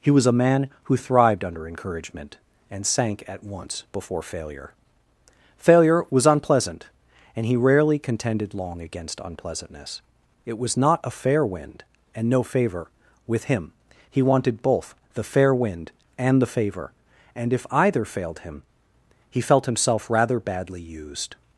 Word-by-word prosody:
He 145 - +3
was 140 -3 +6
a 120 -1 +4
man 135 +2 +2 0.2
who 130 - +2
thrived 120 -6 +4
under 80 -3 -9
encouragement, 80 -3 -11 0.3
and 100 0 -10
sank 105 -3 0
at - - -13
once 100 -3 -9
before - - -7
failure; 75 -4 -12 0.9
failure 170 0 +6
was 130 +1 +3
unpleasant, 140 - +3 0.5
and 115 - -4
he 125 +2 +2
rarely 150 +2 +5
contended 110 -5 -4
long 90 -3 -8
against 80 -1 -10
unpleasantness; - - -11 0.4
it 115 -1 -8
was 125 -1 -2
not 150 +6 +3
a" 125 - -6
fair 145 +4 +2
wind 90 - -10 0.3
and 115 +2 -2
no 130 -1 +4
favor" 115 - -3 0.4
with - - -2
him, - - -3 0.4
he 135 - +1
wanted 130 -3 +2
both - - 0 0.2
the - - -6
fair 135 -1 +4
wind 100 -11 -3 0.3
and 130 +1 +3
the 120 - -1
favor, 105 -5 -4 0.4
and 120 0 -4
if 125 - -1
either 155 - +3
failed 85 -5 -8
him 75 -5 -15 0.7
he 125 - -2
felt 135 +2 +4
himself 115 -2 0
rather 115 +2 +2
badly 90 -3 -8
used. 80 -3 -10
120 Hz, 155 wpm, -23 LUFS, 90-130 Hz, 0.9 s, was